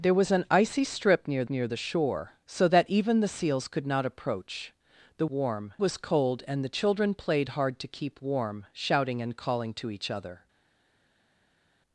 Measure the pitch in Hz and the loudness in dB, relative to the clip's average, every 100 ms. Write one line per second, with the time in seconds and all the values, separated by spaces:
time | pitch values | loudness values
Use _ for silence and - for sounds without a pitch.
0 | 180 185 190 190 - 175 220 - 269 - | 4 4 4 2 4 4 4 0 -2 0
1 | 208 170 - 135 123 135 120 113 - 170 | 4 4 2 -2 -2 -2 -2 -4 -4 0
2 | 143 87 85 _ - - 180 175 170 202 | 0 -2 -8 _ -18 2 6 6 6 0
3 | 208 226 202 - 165 135 - 160 139 135 | 2 2 0 -2 -2 -2 -2 -6 -2 -2
4 | 131 - - 98 - - - _ _ _ | -2 -4 -4 -4 -6 -12 -14 _ _ _
5 | - - 156 135 131 107 104 - 190 - | -20 -4 -2 0 -2 -4 -8 -2 -2 -2
6 | - 160 131 127 - 139 131 - 208 202 | 0 2 2 -2 -4 -4 -4 -2 0 2
7 | 208 196 - 151 135 147 135 127 135 - | 0 0 0 0 0 0 -2 -2 -14 -8
8 | 143 - 135 135 110 104 101 - - 151 | -8 -6 -4 -2 -2 -6 -12 -10 0 2
9 | 131 120 117 117 - 120 113 110 117 101 | 2 -2 -6 -6 -4 -2 -4 -6 -8 -8
10 | - 104 92 90 _ _ _ _ _ _ | -6 -8 -8 -16 _ _ _ _ _ _
11 | _ _ _ _ _ _ _ _ _ | _ _ _ _ _ _ _ _ _